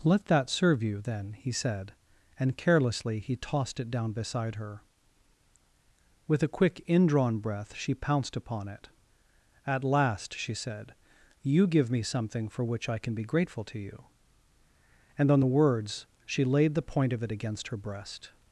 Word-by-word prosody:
"Let 195 +6 +4
that 145 -7 +4
serve 170 -9 +4
you, 105 -3 -2
then," 105 -2 -7
he 125 +4 -6
said; 105 -5 -3 0.5
and 130 -1 0
carelessly 120 - +2
he 115 +5 -4
tossed 135 +2 -4
it 120 -3 -6
down 115 -4 -2
beside 115 0 -4
her. 105 -1 -10 1.5
With 155 -1 +2
a 160 - 0
quick 185 -4 +2
indrawn 145 -9 +5
breath 105 -2 -7
she 135 - -2
pounced 145 -1 -1
upon 110 -4 -7
it. 100 - -15 0.8
"At 135 -1 0
last," 130 -8 +1
she 115 - -5
said, 110 +3 -8 0.5
"you 160 +9 +5
give 150 -8 +3
me 125 -2 +1
something 110 -1 -3
for 125 +3 -4
which 115 -1 -3
I 115 - -1
can 115 +2 -5
be 110 +1 -5
grateful 155 0 -1
to 110 - -11
you." 100 -1 -13 1.1
And 145 0 +5
on 145 -1 +7
the 135 - +6
words 125 -6 +3 0.2
she 140 - +1
laid 145 +4 +4
the 165 - +2
point 135 -4 0
of 120 -1 -3
it 110 - -4
against 105 0 -6
her 120 - -6
breast. 100 -1 -11
120 Hz, 170 wpm, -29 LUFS, 110-145 Hz, 1.5 s, on